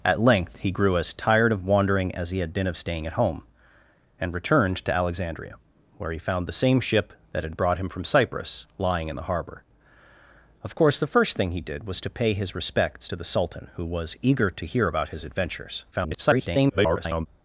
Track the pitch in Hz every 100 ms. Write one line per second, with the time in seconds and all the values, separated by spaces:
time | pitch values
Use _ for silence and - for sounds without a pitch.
0 | 95 90 120 107 82 - 101 90 101 87
1 | 82 - - 110 117 101 92 101 98 98
2 | 92 - 87 95 82 98 92 85 - 82
3 | 80 - 117 76 - _ _ _ _ _
4 | _ _ 90 87 - 151 95 92 - 80
5 | 90 87 85 80 - - _ _ _ _
6 | 82 82 - 92 87 - 131 131 - 107
7 | - - _ - 80 80 90 87 92 90
8 | 85 143 113 - - - - - 92 87
9 | 80 67 80 87 73 - _ _ _ _
10 | _ _ - - _ _ - - 151 -
11 | 147 240 220 - 95 87 82 73 107 90
12 | - - 113 98 98 90 - - 85 -
13 | - 90 - 104 87 - - - 85 85
14 | 82 - 123 135 101 - 82 127 95 76
15 | 73 78 78 - 87 - - - - -
16 | 85 78 - 127 - 87 139 - 104 -
17 | 82 82 80 _